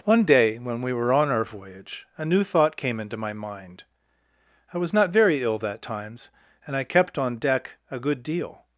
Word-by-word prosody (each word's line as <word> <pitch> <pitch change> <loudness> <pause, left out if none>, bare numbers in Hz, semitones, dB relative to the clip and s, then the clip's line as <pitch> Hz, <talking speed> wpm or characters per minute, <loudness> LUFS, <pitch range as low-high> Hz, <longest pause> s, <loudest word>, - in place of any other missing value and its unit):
One 225 +2 +5
day 110 - +5
when 120 0 -6
we 125 0 -3
were 120 +1 0
on 145 +1 +4
our 115 -4 +1
voyage, 95 -3 -14
a 155 - -6
new 185 +5 +3
thought 155 -5 +2
came 125 -5 -3
into 110 +1 -8
my 110 -1 -5
mind. 100 -4 -12 0.9
I 175 - -3
was 175 +1 -2
not 210 -4 +4
very 180 -10 +4
ill 110 -2 -1
that 105 -1 -6
times, 110 +1 -8 0.4
and 140 -3 -5
I 135 - -2
kept 180 +2 +2
on 125 -3 -2
deck 130 +2 -1 0.2
a 130 - -6
good 140 -1 -3
deal. 155 +5 -6
125 Hz, 205 wpm, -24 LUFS, 110-155 Hz, 0.9 s, One